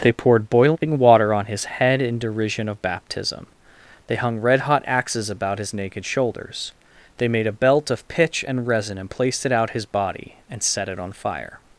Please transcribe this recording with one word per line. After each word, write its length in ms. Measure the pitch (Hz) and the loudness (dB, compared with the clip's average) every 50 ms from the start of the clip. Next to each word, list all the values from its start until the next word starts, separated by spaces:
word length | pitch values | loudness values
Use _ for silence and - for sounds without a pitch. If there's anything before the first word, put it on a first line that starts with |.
They 100 | - 120 | 4 4
poured 380 | 117 - - 127 120 113 110 - | 2 4 4 4 4 4 4 4
boiling 480 | - 120 127 147 160 - 160 156 156 | 4 6 6 6 4 2 -2 -2 0
water 360 | 139 123 120 117 110 107 107 107 | 6 8 8 8 8 6 2 2
on 120 | 104 98 | 0 -2
his 200 | 104 107 98 - | -4 -6 -8 -8
head 360 | - - - 131 127 131 131 | -10 -2 2 2 2 4 2
in 160 | 135 120 117 | 0 -2 -2
derision 500 | 117 120 113 107 110 110 104 - - 110 | -4 -4 -4 -2 -2 -2 -2 -2 -4 -4
of 140 | 107 104 - | -4 -6 -4
baptism; 640 | - 92 87 90 _ _ - 95 98 - - - - - _ _ _ - - - - - - _ _ | -4 -4 -4 -6 _ _ -10 -6 -6 -6 -8 -8 -16 -20 _ _ _ -20 -20 -20 -20 -20 -20 _ _
they 80 | - 120 | -6 -4
hung 260 | 113 123 120 117 110 | -2 -2 -4 -2 0
red 200 | 107 120 131 131 | 2 4 4 4
hot 220 | 131 143 147 139 - | 4 2 0 0 2
axes 420 | - 127 127 123 - - 117 107 104 | 0 -2 0 0 -2 -6 -6 -4 -6
about 300 | 101 - 101 98 101 101 | -6 -4 -4 -4 -4 -4
his 140 | 104 95 - | -6 -8 -6
naked 320 | 101 98 95 - 104 95 | -8 -8 -8 -10 -10 -10
shoulders; 680 | - - 135 127 117 - - - - - - - - _ _ _ _ _ - - _ _ - | -4 -2 -2 -2 -2 -4 -8 -14 -12 -12 -12 -12 -12 _ _ _ _ _ -20 -20 _ _ -2
they 80 | 120 | 0
made 180 | 117 113 113 107 | 0 2 0 0
a 40 | 110 | -2
belt 400 | 104 - 127 131 139 151 147 - | -2 2 4 4 4 4 2 -2
of 160 | 123 - - | -4 -4 -4
pitch 360 | _ - - 165 160 - - - | _ 0 0 0 2 0 -8 -6
and 180 | 143 131 127 120 | -4 -4 -2 0
resin 320 | 120 117 110 104 107 101 | 0 0 0 0 -4 -8
and 120 | 95 95 95 | -8 -10 -10
placed 360 | - - 127 131 - - - | -4 -2 -2 -2 -2 -2 -2
it 60 | 139 | 0
out 200 | 127 113 113 110 | 0 0 0 0
his 140 | - 117 107 | -2 -8 -8
body 500 | _ - 101 98 92 - - - - - - _ _ | _ -2 -2 -2 -2 -4 -8 -14 -16 -20 -20 _ _
and 140 | - 107 - | -10 -4 -4
set 240 | - - 104 98 | -4 -2 -2 -4
it 120 | 98 92 92 | -6 -6 -8
on 120 | 90 92 | -8 -10
fire. 480 | 104 - - 110 87 69 53 50 - - _ _ _ | -10 -6 -6 -6 -6 -4 -10 -12 -16 -20 _ _ _